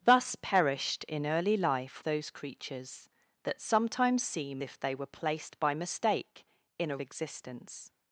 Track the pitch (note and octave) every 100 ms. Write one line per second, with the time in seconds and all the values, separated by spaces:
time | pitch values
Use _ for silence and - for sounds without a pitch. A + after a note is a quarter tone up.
0 | - B3+ - - - G3 D3+ C#3 - -
1 | - D#3 D3 D#3+ F#3 G#3+ E3+ C3 C3 -
2 | D#3+ D3+ D3+ - C#3+ - - C3 B2+ -
3 | - _ _ _ - - - A3 A3+ -
4 | B3 B3 - E3 C#3 C3+ C#3 - C3+ C3+
5 | C#3 - D#3 D#3 - - D3+ D3 F3 -
6 | A3 D#3+ - - _ _ _ - D#3+ C#3
7 | C3 - D#3 - - B2 - - - _
8 | _